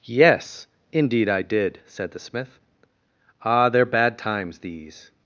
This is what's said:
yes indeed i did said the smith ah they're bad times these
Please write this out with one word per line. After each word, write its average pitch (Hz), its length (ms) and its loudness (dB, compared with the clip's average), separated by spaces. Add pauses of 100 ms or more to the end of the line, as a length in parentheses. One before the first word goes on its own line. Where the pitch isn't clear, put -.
yes 131 640 2 (240)
indeed 120 380 2
i 95 120 0
did 98 440 -2
said - 260 -10
the - 80 -16
smith - 400 -12 (840)
ah 120 260 4
they're 123 160 4
bad 120 320 0
times 98 420 -6
these 80 520 -16 (140)